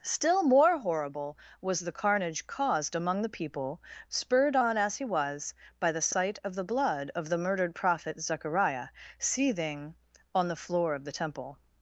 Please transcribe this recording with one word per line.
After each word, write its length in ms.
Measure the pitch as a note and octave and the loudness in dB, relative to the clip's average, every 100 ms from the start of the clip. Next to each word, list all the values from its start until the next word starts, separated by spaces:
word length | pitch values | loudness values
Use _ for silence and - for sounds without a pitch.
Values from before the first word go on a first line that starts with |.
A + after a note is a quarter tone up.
Still 380 | - - D#4 F#4+ | -6 0 2 4
more 380 | D#4 C4 D#4+ E4 | 6 8 8 4
horrible 580 | G#3 D#3+ C#3+ D3 D3 D3 - - | 0 0 -2 -4 -8 -8 -20 -6
was 200 | F#3 F3 | -2 -2
the 100 | F3 | -4
carnage 560 | - G#3 G3+ E3+ D#3+ - | -2 2 2 0 -4 -8
caused 480 | - C#4 D#3+ D3 | -2 0 0 0
among 260 | E3+ F3 F#3+ | -2 -2 -2
the 80 | A3 | -2
people 540 | - D#3 D3 C3 D#3 - - - | -4 -6 -4 -6 -8 -14 -20 -10
spurred 460 | - - B3+ C#4+ C4 | -8 2 4 4 4
on 220 | A#3 A3 | 2 2
as 180 | G3+ - | 0 -2
he 100 | C4+ | -2
was 480 | E3+ C#3+ C#3+ - - - _ | 0 0 -4 -10 -14 -20 _
by 120 | F3 | 0
the 100 | D#3+ | 0
sight 380 | - F#3+ F#3+ G#3 | 0 0 -2 -2
of 120 | G3+ F#3 | -6 -4
the 100 | F3+ | -2
blood 460 | B3 C4+ D3 C#3+ | 0 0 0 -2
of 160 | - D#3 | -4 -2
the 80 | E3+ | 0
murdered 380 | F3+ F#3+ F3 E3+ | 0 0 0 0
prophet 440 | F3+ E3 - D#3 | 0 0 -2 -6
Zechariah 680 | D#3+ D#3 D#3 E3+ F#3 C3 C3 - - - | -4 -4 -2 2 2 0 -8 -14 -20 -8
seething 760 | - - C#4 F3+ D#3 D3 D3 - _ _ _ | -4 0 0 0 -4 -6 -10 -14 _ _ _
on 140 | F#3+ F3 | 0 0
the 80 | D#3+ | -2
floor 400 | - F3 E3+ C#3+ | -2 0 2 0
of 80 | |
the 80 | C#3 | -6
Temple. 480 | - D#3+ C#3+ B2+ D3 _ _ | -4 -6 -6 -12 -14 _ _